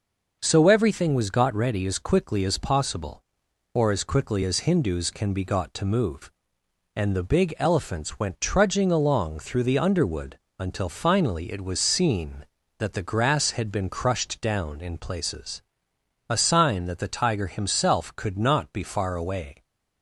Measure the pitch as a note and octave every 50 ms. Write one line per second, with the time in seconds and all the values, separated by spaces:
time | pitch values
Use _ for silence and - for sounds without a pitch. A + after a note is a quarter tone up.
0 | _ _ _ _ _ _ _ _ - - - D#3+ D#3 F#3 G#3+ G#3 A3+ G#3+ F#3 -
1 | F3+ D#3+ C#3 B2+ A2 G2 - B2 B2 C3+ G#2+ G#2 A#2 C3 G#2+ F#2+ F#2 F#2+ F#2+ -
2 | _ - F#3+ F#3+ F#3+ - G#2+ G2+ F#2+ G2 - - - - C#3 C3+ C3+ - - E2+
3 | D#2 - - - _ _ _ _ _ _ _ _ _ _ _ B2 A2+ G#2+ G2+ G2
4 | - - - C#3 C3+ - A2 G2 F#2+ F#2 F#2 - - D3+ F3 F3 C3+ G2+ F2+ F2
5 | F2 - - - G#2+ G2+ F#2+ G2 F#2 - G#2 F#2 F2 - _ - G2+ G2 G#2 B2
6 | A#2+ F2 C#2 - - - _ _ _ _ _ _ _ _ _ _ _ _ _ A2
7 | G#2 G2+ G2 F#2 F2 - C#3 E3+ F#3+ D#3+ - - C3+ D#3+ F3 C#3+ - - F#2+ D#2+
8 | D2+ - - - A2 G2 F2 _ - - - F#3 G#3 G3 - G3+ G3 F#3 E3+ D#3+
9 | D3 D3 C#3+ A#2 F2 D#2 D#2+ D#2 - - - B2 B2 B2 C3 C#3 D3 F#3+ G3+ F3+
10 | C3+ F2+ D#2+ D2+ C2+ C#2 - _ _ _ _ - G2 F#2 - - G2 F2 - -
11 | - E3 F#3 G3+ F3 A#2 F2 D#2+ E2+ E2+ G2 G2 F#2+ F#2 F#2 - - - - -
12 | F3+ E3 A2+ F2+ D#2 C#2+ C2+ C#2+ - _ _ _ _ _ _ _ G#2+ G2 - G#2
13 | F2+ - - A2 A#2 C3 D3+ D3 - - - - A2+ G#2 G2+ G#2+ F#2+ F2+ - -
14 | - B2 A#2 - - - - - - A2 G#2+ G2+ E2+ D2+ D2 C#2+ F2 F2 E2+ E2
15 | - - F#2+ E2 - - - - - - - - _ _ _ _ _ _ _ _
16 | _ _ _ _ _ - A#2 A2+ - - E3 E3 E3 C#3+ G#2+ F2+ F2 F2+ F2 -
17 | G#2+ - - - B2 A#2+ A2 G2+ G2+ F#2 - - G#2 F#2+ - - - F#3 C#3 F2+
18 | - - - - - A2 F#2 G2 A2 C3 D3+ C#3 - - - G#2 - - - G#2+
19 | F#2+ F#2 F2+ E2+ E2+ F2+ F#2+ F#2+ D#2+ C#2 C2+ _ _ _ _ _ _ _ _ _